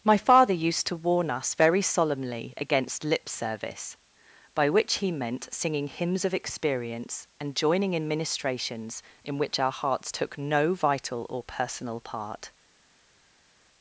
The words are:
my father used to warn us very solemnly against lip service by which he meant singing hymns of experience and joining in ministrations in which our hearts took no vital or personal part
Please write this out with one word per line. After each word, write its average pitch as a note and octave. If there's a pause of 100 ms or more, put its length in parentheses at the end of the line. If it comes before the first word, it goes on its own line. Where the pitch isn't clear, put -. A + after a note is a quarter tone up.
my G#3+
father B3+
used E3
to F3+
warn E3+
us B2+
very E3+
solemnly C3
against C3+
lip D#3
service - (580)
by D3
which F3
he F#3+
meant B2+
singing D3+
hymns F3
of F3+
experience A#2+ (120)
and C#3+
joining F#3
in D#3+
ministrations B2+ (200)
in C#3+
which C#3+
our C3
hearts -
took -
no D3
vital C#3
or B2
personal A#2+
part A2 (1300)